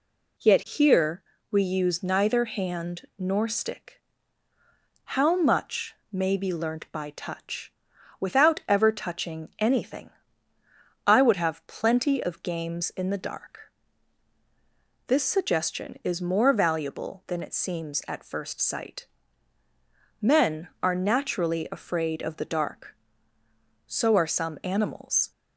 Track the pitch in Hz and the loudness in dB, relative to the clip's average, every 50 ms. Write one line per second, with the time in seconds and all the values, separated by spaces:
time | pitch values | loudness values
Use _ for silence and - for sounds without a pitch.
0 | _ _ _ _ _ _ _ _ - 214 196 180 - - - - 294 302 254 175 | _ _ _ _ _ _ _ _ 6 6 6 6 2 -4 0 4 6 6 6 6
1 | 156 156 170 - _ _ _ _ _ _ - 202 196 180 185 190 180 180 175 - | 4 2 -2 -6 _ _ _ _ _ _ 0 0 2 2 0 2 2 0 0 -2
2 | - 185 185 196 202 214 240 240 240 226 - 214 185 180 180 170 170 175 175 - | -2 0 0 2 2 2 2 0 0 -2 -4 -4 -4 -4 -4 -4 -6 -6 -8 -10
3 | - _ _ - 180 185 190 208 226 226 - - - - - - _ - - _ | -12 _ _ -6 -4 -2 0 0 -2 -2 -4 -6 -6 -6 -8 -10 _ -20 -20 _
4 | _ _ _ _ _ _ _ _ _ _ _ _ _ _ _ _ _ _ _ _ | _ _ _ _ _ _ _ _ _ _ _ _ _ _ _ _ _ _ _ _
5 | _ - - 269 277 320 359 370 339 247 185 160 - - - - - - - _ | _ -6 -2 2 2 2 2 4 4 4 4 2 0 -6 -10 -8 -8 -10 -14 _
6 | _ _ - 185 190 190 196 185 196 190 175 160 165 156 160 160 - _ - 156 | _ _ -4 -2 0 0 0 0 0 -2 -2 -2 -4 -4 -6 -8 -12 _ -8 -8
7 | 151 147 - - - - 151 - _ - - - - - _ _ _ _ _ _ | -8 -8 -10 -10 -10 -10 -10 -10 _ -12 -12 -12 -12 -16 _ _ _ _ _ _
8 | - - - _ - 185 - 254 285 330 311 - _ - 202 196 214 220 220 - | -20 -20 -8 _ -6 2 4 6 6 6 4 2 _ 2 4 6 6 4 2 0
9 | - 185 165 - - 170 160 160 160 - _ - 214 233 269 226 - - - - | -8 -8 -6 -6 -8 -6 -6 -8 -10 -12 _ -2 0 2 2 0 -2 -6 -12 -14
10 | - 82 _ _ _ _ _ _ _ _ _ _ _ _ _ _ _ _ _ _ | -14 -18 _ _ _ _ _ _ _ _ _ _ _ _ _ _ _ _ _ _
11 | _ - 208 247 277 254 190 175 170 165 156 - _ - - - - 226 240 247 | _ 4 6 6 6 6 4 4 0 -2 -2 -4 _ -20 -8 0 2 2 2 2
12 | - 294 277 262 - 185 170 _ - 185 170 165 165 165 170 170 165 - - - | 2 0 0 0 -2 -4 -6 _ -6 -4 -4 -2 -4 -4 -4 -6 -6 -6 -6 -4
13 | 185 185 202 190 - - - - - - - - - _ _ _ _ _ _ _ | -2 -2 -2 -4 -4 -8 -10 -10 -14 -20 -20 -20 -20 _ _ _ _ _ _ _
14 | _ _ _ _ _ _ _ _ _ _ _ _ _ _ _ _ _ _ _ _ | _ _ _ _ _ _ _ _ _ _ _ _ _ _ _ _ _ _ _ _
15 | _ - 247 285 - - - 392 - - 180 160 165 - - - - - - - | _ 0 0 0 0 0 -2 -2 0 0 0 0 0 -4 -8 -8 -10 -10 -12 -6
16 | _ 185 175 170 175 175 180 202 233 269 262 208 180 165 160 160 147 139 - - | _ -4 -4 -2 -2 -2 0 2 4 4 4 4 2 2 2 0 -4 -6 -6 -6
17 | 156 - - 180 _ - 175 175 170 - - - - - 175 165 160 151 143 - | -8 -8 -8 -12 _ -8 -6 -6 -6 -6 -8 -6 -6 -4 -6 -6 -6 -6 -8 -8
18 | - - 160 - - - - 151 147 - - - - - 160 - - - _ - | -6 -6 -10 -10 -10 -8 -8 -8 -8 -8 -6 -6 -6 -6 -4 -8 -10 -10 _ -16
19 | - _ _ _ _ _ _ _ _ _ _ _ _ _ _ _ _ _ _ _ | -18 _ _ _ _ _ _ _ _ _ _ _ _ _ _ _ _ _ _ _
20 | _ _ _ _ 202 220 294 320 247 160 156 156 170 - _ _ - 185 180 180 | _ _ _ _ 2 4 4 4 4 2 0 -6 -10 -14 _ _ -2 -2 0 0
21 | 185 202 226 269 277 - - - 175 165 165 165 160 - - - - - 180 170 | 0 0 0 0 -2 -4 -2 -2 0 0 0 -2 -4 -8 -10 -12 -8 -4 -2 -2
22 | 165 160 160 160 - - 151 - 160 - 165 156 151 - - _ - - _ _ | -2 -2 -4 -4 -6 -8 -6 -6 -6 -4 -2 -2 -2 -2 -4 _ -20 -20 _ _
23 | _ _ _ _ _ _ _ _ _ _ _ _ _ _ _ _ _ _ - - | _ _ _ _ _ _ _ _ _ _ _ _ _ _ _ _ _ _ -6 0
24 | - 226 220 190 165 156 - - 165 165 156 - - 180 185 214 220 156 - - | 2 4 4 4 2 2 -2 -4 -4 -4 -6 -6 -6 -2 0 0 0 -2 -4 -10
25 | - - - - - - _ _ _ _ _ | -8 -2 -2 -2 -2 -2 _ _ _ _ _